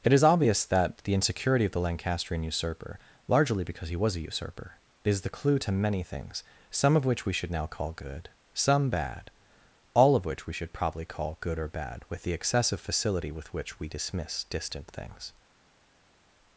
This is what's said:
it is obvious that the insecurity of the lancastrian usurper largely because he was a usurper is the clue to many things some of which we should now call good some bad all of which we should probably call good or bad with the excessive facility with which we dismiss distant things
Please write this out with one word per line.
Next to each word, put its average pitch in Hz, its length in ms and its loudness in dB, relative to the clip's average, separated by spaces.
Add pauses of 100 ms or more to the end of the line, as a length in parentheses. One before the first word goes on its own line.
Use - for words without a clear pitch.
it 127 100 8
is 139 100 8
obvious 156 420 6
that - 380 2
the 101 100 0
insecurity 110 500 2
of 95 100 0
the 87 80 0
lancastrian 85 600 -2
usurper - 560 -6 (300)
largely 120 360 2
because 82 260 -6
he 85 60 -2
was 95 200 2
a 85 60 -4
usurper - 580 -10 (240)
is 101 180 2
the - 80 -4
clue 143 300 2
to 110 120 -2
many 98 300 2
things - 420 -8 (280)
some 143 240 4
of 143 100 4
which 127 200 0
we - 80 2
should 85 180 -4
now 78 160 -2
call 78 240 -4
good 69 380 -10 (240)
some 139 360 2
bad 71 400 -2 (640)
all 135 220 8
of 95 80 2
which 78 240 -4
we 85 60 -6
should 82 180 -6
probably 82 320 -2
call 80 380 -6
good 82 180 -2
or 78 80 -4
bad 76 400 -8
with - 160 -10
the 90 80 -2
excessive 101 480 0
facility 87 500 -2
with 80 240 -10
which - 260 -6
we 78 100 -6
dismiss 80 560 -6
distant 78 420 -8
things - 460 -14 (1200)